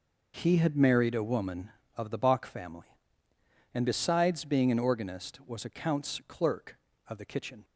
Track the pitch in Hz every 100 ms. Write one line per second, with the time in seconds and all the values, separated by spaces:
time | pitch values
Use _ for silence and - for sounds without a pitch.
0 | _ _ _ - 165 175 165 147 135 123
1 | 120 117 107 120 95 90 104 - _ -
2 | 110 107 127 131 - 107 87 82 - _
3 | _ _ _ _ _ _ _ 123 120 113
4 | - 170 175 160 143 139 127 117 127 117
5 | 98 92 - - - 113 123 - 165 143
6 | - - - - 160 95 - - _ _
7 | - 104 104 135 - 113 -